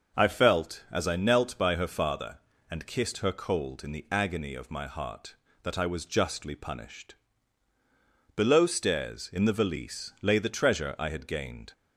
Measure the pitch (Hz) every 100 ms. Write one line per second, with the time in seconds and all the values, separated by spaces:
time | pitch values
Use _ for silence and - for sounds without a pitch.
0 | _ - 104 - 120 87 80 - - -
1 | 87 87 104 123 123 - 92 85 90 -
2 | 78 69 58 - _ _ _ 80 - -
3 | 117 - 95 - - 90 67 65 73 76
4 | - 98 101 85 71 64 64 73 69 -
5 | 65 52 - _ _ _ 90 92 87 87
6 | - 110 92 - 76 73 - 64 57 -
7 | - - _ _ _ _ _ _ _ _
8 | _ _ _ - 107 151 170 - 101 78
9 | 60 57 - 92 107 107 101 71 57 -
10 | - _ 98 107 104 - 139 107 71 -
11 | 78 76 73 78 65 58 55 - _